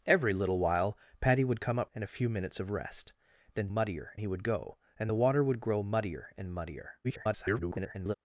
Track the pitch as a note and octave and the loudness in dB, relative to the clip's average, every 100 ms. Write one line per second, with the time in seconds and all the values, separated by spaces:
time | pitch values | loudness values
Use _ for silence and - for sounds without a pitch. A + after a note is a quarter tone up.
0 | - F3+ A#2+ F#2+ F#2 F#2 F2 F2 G2 - | 4 4 4 2 2 2 2 2 0 -2
1 | - - C3 B2+ C3 A#2 - A#2+ - A2+ | -18 0 4 4 4 0 0 -2 -2 -6
2 | G#2 - A#2+ A2 F#2 - F#2+ G2+ - - | -10 -2 0 0 -4 -4 -4 -4 -4 -10
3 | - _ _ _ - - G2+ G#2+ G#2+ D#2+ | -14 _ _ _ -8 -4 -2 0 0 -2
4 | B1 - G#2 F#2 A#2 F#2+ G1+ - _ _ | -8 -6 -4 -2 0 -2 -4 -14 _ _
5 | A2 A2 B2 C#3+ C#3 A#2+ A#2 G#2 G2+ A2 | -2 4 4 4 4 2 2 0 2 0
6 | G#2+ D2 - - F#2+ F2 E2 C#2 - - | 0 -6 -10 -10 -6 -6 -6 -8 -12 -6
7 | B2+ - G#2+ G2+ - A#2 - - F#2+ G2 | -6 -2 -2 0 0 0 0 -4 -4 -4
8 | F#2 G#2 | -4 -2